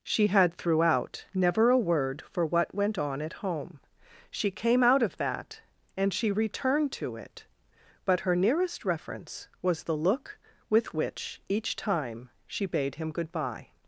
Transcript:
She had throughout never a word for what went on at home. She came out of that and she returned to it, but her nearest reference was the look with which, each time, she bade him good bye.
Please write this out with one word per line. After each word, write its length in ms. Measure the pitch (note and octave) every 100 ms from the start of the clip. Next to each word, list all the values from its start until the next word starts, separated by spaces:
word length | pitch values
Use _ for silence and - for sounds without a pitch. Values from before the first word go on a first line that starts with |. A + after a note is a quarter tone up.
She 240 | - - G#3
had 280 | G3+ F3+
throughout 680 | - E3+ D#3+ E3 C3 - - -
never 360 | F#3 F3+ F3 A#3
a 80 | B3+
word 460 | F3 D#3+ C3+ C#3 -
for 140 | -
what 280 | D#3+ E3+ -
went 240 | F#3+ G#3 G#3
on 240 | D3 C#3
at 120 | D#3
home. 460 | - G3+ D#3+ C3+ C3+ _ _ - - -
She 220 | - G3+
came 320 | - A#3 B3+
out 200 | B3 C4+
of 140 | G#3+ -
that 440 | C#3 - - - _ _ _ -
and 160 | G3
she 180 | - A3
returned 600 | G3 A3 - C4 D4 D4
to 220 | - C#3
it, 300 | A2+ - - - _ _ _ - _
but 160 | - F3+
her 140 | F3+
nearest 500 | F3+ F#3+ D#4 F4+ -
reference 640 | G3+ E3 - A2 E3+ - - _
was 220 | F3+ E3
the 120 | -
look 440 | D#3 E3 C4+ - - _ _ _
with 240 | G#3+ A3+
which, 480 | D#3 C3 - - - _
each 280 | G#3 -
time, 540 | - G#3+ E3+ B2+ A2+ B2+ _ _
she 200 | - F#3+
bade 300 | D#3+ C#3 C#3+
him 140 | D#3+
good 220 | D#3 E3
bye. 360 | E3+ C3 - - _